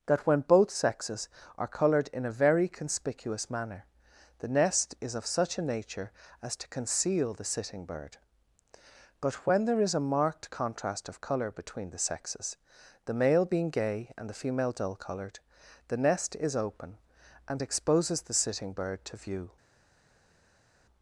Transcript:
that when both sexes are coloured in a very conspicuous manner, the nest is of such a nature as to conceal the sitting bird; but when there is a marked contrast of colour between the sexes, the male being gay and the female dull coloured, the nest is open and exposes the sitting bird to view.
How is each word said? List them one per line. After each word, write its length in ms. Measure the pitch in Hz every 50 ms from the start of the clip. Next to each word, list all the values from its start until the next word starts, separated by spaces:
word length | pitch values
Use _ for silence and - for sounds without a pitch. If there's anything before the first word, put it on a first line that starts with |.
| _
that 180 | - 147 143 -
when 160 | 165 151 143
both 300 | 135 - 175 185 208 196
sexes 580 | - - - 117 - - - - 110 110 - - - - - - -
are 100 | - -
coloured 420 | - - - 151 151 156 147 151 - -
in 120 | 127 127
a 60 | 120
very 360 | 113 120 139 147 160 165 180
conspicuous 840 | 180 - - 156 151 - - _ 139 120 - - 120 107 104 - _
manner, 360 | 120 117 117 113 101 98 - _ _ _ _ _ _ - - _ _ _
the 80 | -
nest 480 | 117 127 143 156 190 - - - _ - _
is 160 | - 123 117
of 100 | 117 -
such 320 | - - - 180 180 -
a 100 | - 170
nature 440 | 143 117 110 107 - - 101 95 101 _ - - - - _
as 140 | - 123 -
to 120 | - -
conceal 680 | _ - 135 120 - - - - 175 190 175 139 113 104
the 100 | - 104
sitting 420 | - - 117 104 - - 95 90
bird; 320 | - 85 78 71 69 - - _ _ _ _ _ _ _ _ _ _ - _ - - - - - _ _ _
but 140 | - 139 - - -
when 200 | - 180 202 220
there 140 | 233 233 220
is 140 | 208 185 165
a 140 | 156 143
marked 420 | 139 139 143 147 160 156 _ - -
contrast 580 | - - 127 117 110 - - 101 101 - _
of 140 | - 98 -
colour 300 | - - 139 131 117 107
between 400 | - - - - - - - 87
the 80 | 82 85
sexes, 580 | - - 82 - - - - - - - - _ _ _ - - - - - _ _
the 80 | - 113
male 320 | 120 127 135 151 170 185
being 240 | 180 185 170 170 160
gay 420 | - 120 110 107 104 107 117 - -
and 100 | - 123
the 120 | 107 104 -
female 320 | - 131 127 131 131 123
dull 240 | 117 - 107 95 95
coloured, 420 | - - - 92 95 98 98 - - _ _ _ _ - - - - _ -
the 80 | 120
nest 380 | 120 131 147 180 185 - - -
is 200 | - - 151 135
open 420 | 123 107 104 - _ - 87 107 - _ _ _ _ - - - - _
and 160 | - 139 135
exposes 600 | 139 - - - _ 151 151 170 170 - 180 -
the 120 | - - 113
sitting 380 | - - 117 104 - 104 95
bird 320 | 92 98 92 95 95 95 _
to 140 | - -
view. 340 | 104 - 101 98 95 90 90 - _ _ _ _ _ _ _ _ _ _ _ _ _ _ _ _ _ _ _ _ _ _ _ _ _ _ _ _ _